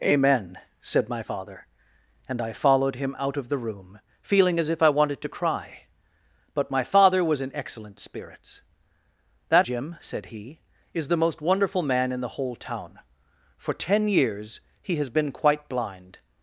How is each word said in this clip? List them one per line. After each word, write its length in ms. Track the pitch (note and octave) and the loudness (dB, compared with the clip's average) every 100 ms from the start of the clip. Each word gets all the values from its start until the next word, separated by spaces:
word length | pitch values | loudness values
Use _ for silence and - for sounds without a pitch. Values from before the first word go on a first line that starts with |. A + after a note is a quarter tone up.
"Amen!" 540 | - C#3+ C3+ C3 F2+ G2+ _ _ | 2 4 4 2 0 -16 _ _
said 280 | - C#3+ A2+ | 0 0 0
my 120 | A#2+ | -6
father, 460 | - G2+ F#2+ F#2+ - _ _ _ _ _ - | -6 -8 -8 -14 -20 _ _ _ _ _ -8
and 140 | B2 | -4
I 140 | A2+ | -4
followed 420 | G#2+ C#3+ C3+ C3+ B2 | 2 4 4 2 -2
him 180 | C#3 C3+ | -6 -4
out 180 | C#3 C#3+ | -4 -4
of 140 | B2 | -4
the 80 | C#3 | -4
room, 420 | A#2 G2+ F2+ G2 _ _ | -4 -8 -16 -20 _ _
feeling 360 | - G3 F#3 E3+ | 0 4 4 2
as 120 | D3+ | 0
if 120 | D#3+ | 4
I 60 | D#3+ | 4
wanted 320 | C#3+ D3 C#3 | 4 2 0
to 80 | D3 | -6
cry. 600 | - E3+ B2 E2+ - _ _ _ _ _ _ _ | -2 -2 -2 -6 -20 _ _ _ _ _ _ _
But 160 | - C#3 | -4 0
my 140 | C3+ | -2
father 380 | A#2+ G3 G3 F#3 | 4 6 6 6
was 200 | E3 C#3 | 2 0
in 120 | C3+ | -2
excellent 460 | C#3+ - - G#2+ G2+ | -6 -8 -8 -10 -6
spirits. 640 | - A#2 F2 F2 - - _ _ _ _ _ _ _ _ _ | -6 -6 -12 -12 -12 -12 _ _ _ _ _ _ _ _ _
"That 180 | E3+ | 2
Jim," 320 | D3 A#2+ D3 E3 | 4 -4 -6 -8
said 240 | - A#2 - | -6 -6 -8
he, 340 | A2 G#2+ D#3+ _ _ _ | -12 -14 -18 _ _ _
"is 140 | F3 C#3+ | -6 -2
the 100 | E3 | 2
most 220 | E3 D#3 | 2 0
wonderful 440 | D3+ F#3+ G3 F#3 | 0 2 2 0
man 280 | D3 B2+ B2+ | 0 0 0
in 80 | B2+ | -2
the 160 | B2 - | -6 -4
whole 220 | C3 A#2+ | -6 -6
town. 420 | - A#2 F2 - _ _ _ _ _ _ | -8 -8 -8 -18 _ _ _ _ _ _
For 180 | - | -6
ten 360 | C#3+ - G#3 G#3+ | -4 0 2 4
years 500 | F#3+ B2 G2+ G#2+ - _ _ | 2 2 -2 -6 -8 _ _
he 160 | - D#3 | -6 -2
has 120 | C#3 | 0
been 220 | B2+ D3+ | -2 -2
quite 380 | - D3+ D3+ _ | 2 2 2 _
blind." 500 | B2 A2 F#2 F#2 - _ _ | -4 -4 -10 -20 -20 _ _